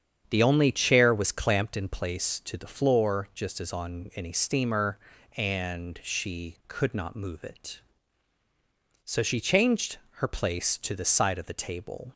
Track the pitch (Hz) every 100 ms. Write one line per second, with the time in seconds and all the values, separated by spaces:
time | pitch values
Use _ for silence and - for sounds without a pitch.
0 | _ _ _ 107 120 147 147 - - 127
1 | 120 110 98 - - 101 107 107 98 -
2 | 90 87 - - - - - - 139 120
3 | 107 98 98 - 98 - 87 90 87 87
4 | 92 - 85 - - 139 123 107 104 98
5 | - - _ - 101 95 90 87 87 85
6 | - - 101 85 85 - - - 135 104
7 | 85 - 98 80 - - - - _ _
8 | _ _ _ _ _ _ _ _ _ _
9 | - - 113 123 - 190 247 233 - -
10 | _ - 127 - 95 87 - - - 98
11 | 87 - 98 90 - - - 87 - -
12 | 123